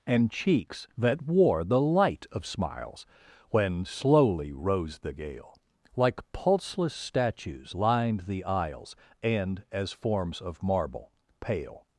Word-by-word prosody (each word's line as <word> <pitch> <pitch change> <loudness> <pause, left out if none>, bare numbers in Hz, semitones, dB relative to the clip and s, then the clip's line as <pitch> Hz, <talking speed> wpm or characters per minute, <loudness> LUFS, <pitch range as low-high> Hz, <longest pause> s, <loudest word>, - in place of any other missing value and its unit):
And 120 -3 +4
cheeks - - 0
that 120 +6 +2
wore 160 - +4
the 125 +8 +4
light 175 +7 +3
of - - -7
smiles - - -6 0.4
When 95 -4 +1
slowly 110 - +4
rose 80 0 -2
the - - -8
gale, 75 -2 -12 0.4
Like 125 -1 +3
pulseless 180 -3 0
statues 110 - -3
lined 115 +1 +2
the 95 0 -6
aisles 90 -5 -4 0.3
And, 100 -4 -1
as 100 0 -4
forms 95 -7 -3
of 90 -1 -10
marble, 95 -8 -2 0.3
pale. - - -6
100 Hz, 125 wpm, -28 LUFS, 90-125 Hz, 0.4 s, And